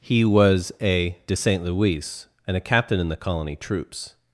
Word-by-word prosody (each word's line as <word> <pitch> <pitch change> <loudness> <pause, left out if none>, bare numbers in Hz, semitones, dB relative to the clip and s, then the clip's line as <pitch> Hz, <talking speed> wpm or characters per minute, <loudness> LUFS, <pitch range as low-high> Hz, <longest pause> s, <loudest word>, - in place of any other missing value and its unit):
He 115 -3 +3
was 100 -4 +5
a 90 -3 0
de 95 - -1
Saint 95 -1 0
Louis 90 -3 -2 0.2
and 95 - -2
a 95 - -2
captain 115 -5 +1
in 85 - -3
the 80 - -5
colony 80 -6 -5
troops. - - -8
95 Hz, 180 wpm, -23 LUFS, 85-105 Hz, 0.2 s, was